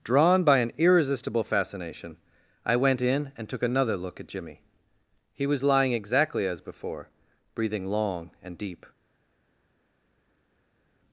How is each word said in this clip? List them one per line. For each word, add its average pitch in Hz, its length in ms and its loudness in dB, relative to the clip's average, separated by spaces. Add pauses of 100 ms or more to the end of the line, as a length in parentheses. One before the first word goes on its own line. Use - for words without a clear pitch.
Drawn 170 400 4
by 143 140 6
an 120 220 0
irresistible 139 640 2
fascination, 90 720 -4 (480)
I 117 100 2
went 127 260 2
in 135 360 0
and 113 100 -8
took 120 140 -6
another 123 340 0
look 90 240 -8
at 92 80 -12
Jimmy. 82 340 -10 (680)
He - 140 -4
was 139 180 0
lying 135 300 4
exactly 113 540 0
as 90 120 -4
before, 85 500 -10 (440)
breathing 107 320 -2
long 95 460 -2 (100)
and 85 160 -12
deep. 95 280 -10 (2250)